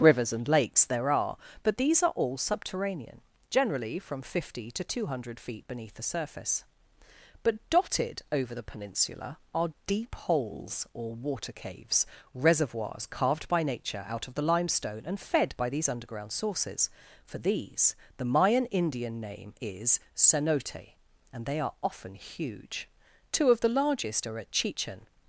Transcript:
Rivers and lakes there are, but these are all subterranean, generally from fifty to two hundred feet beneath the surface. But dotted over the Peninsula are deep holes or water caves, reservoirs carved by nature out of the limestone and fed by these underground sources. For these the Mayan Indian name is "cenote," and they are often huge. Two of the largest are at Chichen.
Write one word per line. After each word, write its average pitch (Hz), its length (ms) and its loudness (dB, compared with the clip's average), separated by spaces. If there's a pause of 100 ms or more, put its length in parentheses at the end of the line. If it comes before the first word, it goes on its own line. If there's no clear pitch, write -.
Rivers 123 320 8
and 117 140 -2
lakes 147 360 4
there 127 280 0
are, 117 260 2 (240)
but 214 160 2
these 285 240 4
are 285 140 4
all 131 200 0
subterranean, 190 840 -4 (300)
generally 151 480 2
from 135 240 -6
fifty 120 480 -6
to - 120 -6
two 233 220 -4
hundred 123 340 -6
feet - 280 -10
beneath 117 260 -10
the - 100 -12
surface. - 640 -4 (760)
But 220 140 2 (120)
dotted - 640 2
over 123 240 -2
the 117 80 -6
Peninsula - 720 -4 (160)
are 165 200 0 (120)
deep 214 300 -2
holes - 800 -2
or 113 180 -6
water 127 380 -6
caves, - 560 -4 (260)
reservoirs 131 720 2
carved 139 420 0
by 170 140 4
nature 127 480 -4
out 117 180 -4
of 127 60 -14
the 151 80 -2
limestone 160 640 0
and 190 140 -4
fed 247 360 0
by 123 140 0
these 147 200 0
underground 113 420 -6
sources. - 580 -2 (340)
For - 140 -12
these 147 580 0 (220)
the 127 80 -4
Mayan 190 420 4
Indian 120 540 0
name 101 400 -10
is 104 380 0 (160)
"cenote," - 800 2 (360)
and 120 140 -8
they 143 160 -4
are 127 220 -2
often 98 320 -6
huge. - 760 -8 (440)
Two 285 180 6
of 233 100 8
the 233 80 4
largest 262 580 0
are 113 120 -6
at 107 120 -10
Chichen. - 520 -4 (260)